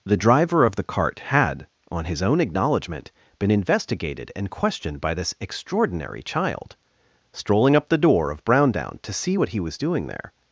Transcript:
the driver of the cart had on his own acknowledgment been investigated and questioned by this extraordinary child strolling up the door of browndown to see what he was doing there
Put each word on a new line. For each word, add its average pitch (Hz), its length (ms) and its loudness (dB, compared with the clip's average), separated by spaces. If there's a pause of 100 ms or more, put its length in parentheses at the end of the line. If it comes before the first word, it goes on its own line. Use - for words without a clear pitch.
the 98 140 2
driver 135 480 4
of 110 120 2
the 98 80 -4
cart - 360 -2
had 76 480 -2 (240)
on 82 140 -4
his 82 160 -4
own 127 180 2
acknowledgment 95 720 -2 (260)
been 101 140 2
investigated 87 840 -2
and 95 140 -6
questioned - 500 -4
by 80 140 -2
this 87 260 -6
extraordinary 87 840 -4
child - 540 -6 (560)
strolling 120 440 4
up 147 140 2
the 165 80 4
door 95 340 4
of 80 120 -10
browndown 113 580 2
to - 100 -10
see 185 240 -2
what 156 160 0
he 107 100 -4
was 82 180 -4
doing 139 300 -2
there - 260 -12 (180)